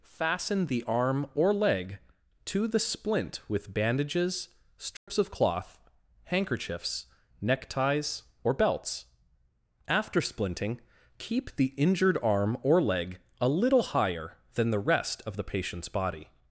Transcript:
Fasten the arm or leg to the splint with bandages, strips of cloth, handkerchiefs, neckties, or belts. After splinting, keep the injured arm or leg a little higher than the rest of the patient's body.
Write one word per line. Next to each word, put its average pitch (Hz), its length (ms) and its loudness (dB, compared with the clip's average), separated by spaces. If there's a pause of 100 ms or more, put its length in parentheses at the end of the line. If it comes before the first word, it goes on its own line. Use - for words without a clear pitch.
Fasten 180 640 -2
the 123 200 0
arm 127 500 2
or 185 180 4
leg 98 460 0 (460)
to 214 220 0
the 220 120 2
splint - 680 -2
with 104 260 -4
bandages, 143 760 -2 (280)
strips - 400 -8
of 202 120 0
cloth, 90 500 0 (440)
handkerchiefs, - 800 -4 (340)
neckties, 135 840 -2 (200)
or 120 100 2
belts. - 520 0 (800)
After 185 320 0
splinting, 104 600 -2 (380)
keep - 380 -4
the 135 220 2
injured 180 460 4
arm 104 400 2
or 160 180 4
leg 92 400 -2 (180)
a 123 100 2
little 233 340 4
higher 90 540 -2 (180)
than 117 160 2
the 104 80 2
rest 131 460 -2
of 98 120 -6
the 101 60 -4
patient's 90 460 -6
body. 90 420 -2 (200)